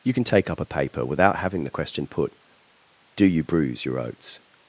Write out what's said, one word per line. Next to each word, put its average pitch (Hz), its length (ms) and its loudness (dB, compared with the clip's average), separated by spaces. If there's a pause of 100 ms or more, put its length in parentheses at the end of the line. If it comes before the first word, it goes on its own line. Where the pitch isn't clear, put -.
You 127 100 0
can 123 100 2
take 98 260 4
up 85 100 -4
a 82 60 -4
paper 69 400 -4
without 90 320 4
having 92 260 -4
the 67 60 -6
question - 380 -6
put, - 260 -4 (840)
"Do 101 100 6
you 85 180 4
bruise 71 420 -2
your 64 140 -4
oats?" - 400 -12 (280)